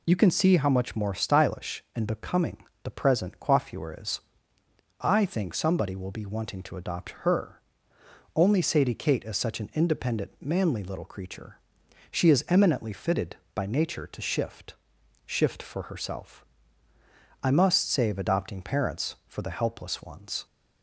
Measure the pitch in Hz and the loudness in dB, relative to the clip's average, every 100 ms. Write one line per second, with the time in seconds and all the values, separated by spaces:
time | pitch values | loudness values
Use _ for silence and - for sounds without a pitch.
0 | - 180 202 - 190 175 139 127 120 110 | 2 6 6 6 4 4 4 2 0 -4
1 | 101 95 - 147 139 85 - - _ - | -4 -4 2 4 4 0 -10 -12 _ -6
2 | 110 107 - 180 139 - - _ - - | -4 -4 -2 0 0 -4 -20 _ -12 0
3 | 139 127 90 - - - - 85 82 78 | 2 2 -2 -6 2 2 2 -10 -8 -10
4 | 101 - _ _ _ _ _ _ _ _ | -8 -8 _ _ _ _ _ _ _ _
5 | 139 202 202 - 95 - 160 170 98 95 | 2 2 2 -2 -4 -2 0 0 -2 -4
6 | 95 104 101 107 110 95 - 92 90 87 | -6 -6 -6 -6 -6 -8 -10 -8 -6 -6
7 | - - 175 156 - - _ _ _ _ | -8 -4 0 0 -4 -18 _ _ _ _
8 | - - _ - 190 202 - 156 127 113 | -20 -20 _ 2 4 4 4 2 2 0
9 | - 131 110 107 113 - 107 151 170 151 | 0 0 0 -2 -2 -2 -4 0 0 2
10 | 131 113 - _ 147 175 180 113 90 92 | -2 -2 -4 _ -4 0 0 0 -4 -8
11 | - - 90 - - - _ _ _ _ | -8 -10 -10 -12 -16 -20 _ _ _ _
12 | - - 170 139 - 185 196 135 110 98 | -8 4 6 6 4 4 4 2 -4 -6
13 | - 156 87 - _ - 98 127 165 - | -2 -2 -4 -10 _ -6 -2 -2 -2 -4
14 | 80 - - - 117 - - - _ _ | -10 -10 -4 -2 -4 -8 -20 -20 _ _
15 | _ _ - - 147 - - 101 - 92 | _ _ -10 0 0 0 -10 -10 -10 -8
16 | - 65 - - _ _ _ _ _ _ | -6 -8 -10 -20 _ _ _ _ _ _
17 | _ _ _ _ 131 143 190 - - - | _ _ _ _ 2 4 4 2 0 2
18 | 113 98 95 98 - 95 - 143 107 78 | 2 0 2 0 0 -10 -4 -2 0 -2
19 | - - _ - 92 85 117 - 87 - | -8 -10 _ -6 -6 -2 -2 -2 -10 -10
20 | 87 80 104 - - _ _ _ | -10 -16 -8 -10 -10 _ _ _